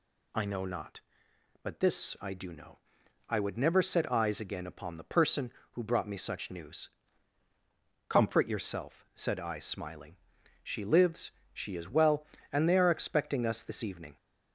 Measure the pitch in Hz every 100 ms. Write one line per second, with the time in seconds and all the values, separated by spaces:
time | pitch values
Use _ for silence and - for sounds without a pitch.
0 | _ _ _ 110 101 98 95 87 - -
1 | _ _ _ _ _ _ 104 85 185 -
2 | - - 98 95 90 76 76 - _ _
3 | _ _ - 113 101 92 143 180 175 175
4 | - 120 110 104 98 92 90 - 92 82
5 | - - 156 - 127 - _ - 110 117
6 | 95 98 - 92 - 90 76 - - _
7 | _ _ _ _ _ _ _ _ _ _
8 | _ - 104 170 123 104 - 101 71 -
9 | _ - - 95 85 78 - - 78 80
10 | 76 92 _ _ _ _ - - 101 165
11 | 180 160 - _ _ - - 87 87 135
12 | 156 151 - - - 143 165 185 180 160
13 | - 151 - 131 117 110 - - 107 87
14 | 76 71 _ _ _